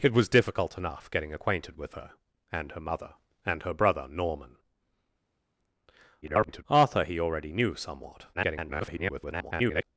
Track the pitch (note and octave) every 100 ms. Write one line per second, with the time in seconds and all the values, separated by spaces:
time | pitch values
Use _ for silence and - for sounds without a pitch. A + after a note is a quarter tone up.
0 | C#3 A#2 G#2 B2 G#2+ - F2 - F2+ C#2
1 | - F2 D2+ D2+ - F#2 - D2+ D2 -
2 | - - _ _ _ E2 D2 E2+ D#2 E2
3 | - - _ _ - E2 F2+ E2 G#2 D2+
4 | C2+ D#2 F2 D2 C2 B1 _ _ _ _
5 | _ _ _ _ _ _ _ _ _ _
6 | - _ - D#2 G#2+ - - D3 C#3 G2
7 | D#2 E2 E2 D#2+ D#2 F2+ A#2 - - C#2
8 | C2 - - F2 F#2 D2+ E2 D2+ - E2+
9 | F#2+ - - E2+ - E2 A#2+ D2+ -